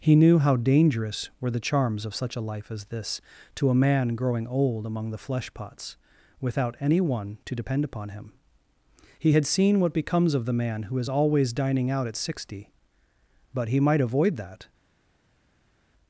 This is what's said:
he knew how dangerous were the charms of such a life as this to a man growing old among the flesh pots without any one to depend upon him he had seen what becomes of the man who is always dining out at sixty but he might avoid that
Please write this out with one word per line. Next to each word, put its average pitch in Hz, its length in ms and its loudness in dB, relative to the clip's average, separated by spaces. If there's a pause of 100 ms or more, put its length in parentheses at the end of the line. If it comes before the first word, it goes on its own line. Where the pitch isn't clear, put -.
he 151 140 6
knew 165 240 8
how 139 160 4
dangerous 123 720 2 (100)
were 127 120 -4
the 117 80 -4
charms 113 480 -2
of 104 80 -10
such - 200 -6
a 123 60 -6
life 107 300 -8
as 104 140 -10
this - 360 -8 (320)
to 139 160 2
a 127 60 4
man 131 400 2
growing 117 320 -2
old 123 400 -2
among 110 240 -4
the 107 60 -6
flesh - 360 -6
pots - 420 -14 (460)
without 123 380 -2
any 151 200 2
one 110 460 -2
to 127 100 -6
depend 135 300 -2
upon 104 240 -10
him 104 220 -14 (880)
he 156 140 2
had 151 160 4
seen 196 340 2
what 170 140 0
becomes 170 400 0
of 120 100 -2
the 123 80 -2
man 117 300 -2
who 117 160 -4
is 123 100 -4
always 143 460 0
dining 131 360 0
out 135 180 -2
at 107 100 -10
sixty - 500 -10 (840)
but 120 160 -4
he 135 100 2
might 147 220 4
avoid 135 340 0
that 95 320 -14 (1400)